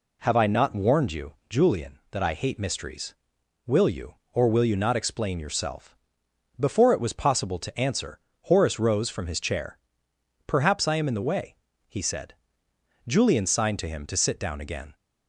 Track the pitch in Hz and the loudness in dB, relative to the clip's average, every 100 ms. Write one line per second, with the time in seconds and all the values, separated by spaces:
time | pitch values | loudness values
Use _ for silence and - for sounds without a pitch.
0 | _ _ 123 117 107 110 135 104 98 151 | _ _ 0 4 4 4 0 2 2 4
1 | 120 80 71 _ _ 113 175 95 69 - | 2 -4 -10 _ _ 2 2 2 -6 -16
2 | _ 101 87 82 135 117 98 - 71 67 | _ -2 -2 -2 -4 -4 -6 -6 -10 -12
3 | - _ _ _ _ _ - 143 185 71 | -14 _ _ _ _ _ 0 2 2 -2
4 | 62 _ _ 120 120 113 120 98 107 117 | -10 _ _ 2 4 4 2 2 0 0
5 | - - 104 87 76 - 76 65 - _ | -4 -4 -4 -4 -6 -6 -6 -8 -18 _
6 | _ _ _ _ _ - 135 - 247 220 | _ _ _ _ _ -4 -2 4 6 4
7 | 113 - 143 131 95 90 - - 135 113 | 0 0 0 0 -4 -6 -8 -4 -4 -4
8 | 80 - _ _ - 190 156 - 113 104 | -10 -16 _ _ 2 4 4 2 2 2
9 | 117 - 85 80 - 90 - - _ _ | -2 -6 -6 -6 -4 -4 -6 -14 _ _
10 | _ _ _ _ - 143 156 202 - 156 | _ _ _ _ -4 0 2 0 0 0
11 | 147 110 120 185 - _ _ _ _ 104 | 0 -2 -2 -4 -6 _ _ _ _ -6
12 | - 71 71 _ _ _ _ _ _ _ | -6 -6 -10 _ _ _ _ _ _ _
13 | - 151 247 135 95 - 107 104 82 78 | -2 2 4 4 2 0 0 -2 -6 -8
14 | 73 - - - 90 73 73 78 71 _ | -6 -2 -2 -2 -6 -6 -8 -10 -12 _
15 | _ _ | _ _